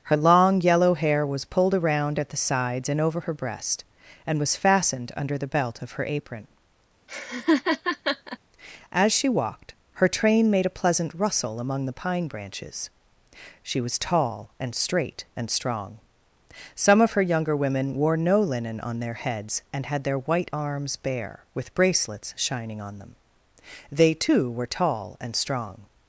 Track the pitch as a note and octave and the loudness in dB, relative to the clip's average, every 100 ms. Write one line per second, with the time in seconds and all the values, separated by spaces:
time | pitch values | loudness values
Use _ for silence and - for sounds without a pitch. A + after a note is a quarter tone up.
0 | - D3+ D#3+ F3 F#3+ F#3+ F3 F3 F3+ E3+ | 2 4 8 8 8 4 4 6 4 4
1 | D#3 D3 C#3+ C#3 - - F#3 F#3+ E3 D3 | 2 2 0 -4 -2 2 2 2 2 0
2 | D3 D3 D3 D3 - C3 B2 B2 C3 D3 | 0 -2 -4 -4 -2 0 -2 -2 -2 0
3 | D#3+ E3 E3 D3+ B2 G#2 - - - _ | 0 -2 -6 -6 -6 -6 -6 -6 -8 _
4 | - - - D#3 D3 - G3 G3 F3 C3 | -20 -14 -4 -2 0 2 4 4 2 -4
5 | A#2+ - C#3+ C#3+ C3+ D3+ B2 - B2 - | -8 -6 -4 -4 -2 -2 -2 -6 -12 -8
6 | - D3 - A2+ - _ _ _ _ _ | -6 -6 -8 -16 -16 _ _ _ _ _
7 | _ - - B3 C4+ D4 - - F4+ D4+ | _ -16 -12 -6 0 2 2 -2 -4 -6
8 | D4 C#4 - - _ _ - - - F3 | -6 -6 -10 -16 _ _ -20 -20 -6 2
9 | G#3 - C#4 G3+ A2 - - _ _ - | 2 2 2 0 -2 -8 -20 _ _ 2
10 | F#3 - G#3+ A3 A3+ G3 F#3 - F3+ E3+ | 2 4 2 4 4 4 0 0 0 2
11 | E3 E3 G3+ - A2+ A2+ B2+ C3+ C3+ - | -2 -2 -2 -2 -4 -6 -4 -2 -4 -4
12 | F3+ F3+ D#3+ G#2+ G2 - D#2 - - _ | -4 -2 -4 -8 -10 -12 -12 -10 -12 _
13 | _ _ _ - - - - - A#2+ - | _ _ _ -20 -20 -18 -6 -4 -2 -4
14 | - E3+ B2+ G#2 A2 _ C3 - - F3+ | 0 2 2 -4 -14 _ -6 -4 0 0
15 | B2+ - - - A2+ - C3 A2+ G2 G#2+ | -2 -8 -14 -4 0 0 0 -4 -6 -14
16 | _ _ _ _ _ - - - - G3+ | _ _ _ _ _ -20 -18 2 6 8
17 | A3+ G#3 F#3 E3 D#3 D3 C#3 C3+ C3+ C3+ | 6 4 2 2 2 2 2 0 -2 0
18 | D3+ D#3+ E3+ G3+ G3 B2 A#2 A2 A#2+ A#2 | 0 2 4 4 2 -2 -4 -6 -6 -4
19 | A#2 A#2 C3+ A2 G#2+ - _ C#3 C3 C#3+ | -6 -4 -4 -6 -6 -8 _ -8 -4 -4
20 | C#3 C3+ B2+ E3+ - D3+ D3 C#3+ C#3 - | -2 -4 0 -2 -2 -6 -4 -6 -6 -6
21 | C3+ B2+ G#2 - _ C3+ - - F#3 - | -4 -4 -8 -12 _ -10 -6 2 2 2
22 | - G#2 - - - B2 A2+ G#2+ G2+ G2+ | -4 -8 -12 -8 -4 -4 -6 -8 -10 -12
23 | F2 - _ _ _ _ - - - C#3+ | -16 -20 _ _ _ _ -20 -20 -10 4
24 | D#3+ D#3+ - C#4+ B2+ A#2 B2 - F3 A2+ | 4 4 2 2 2 -4 -6 0 0 0
25 | G2 - B2 A2 - C3 G#2+ G2+ G2+ _ | -6 -10 -6 -4 -2 -4 -6 -12 -20 _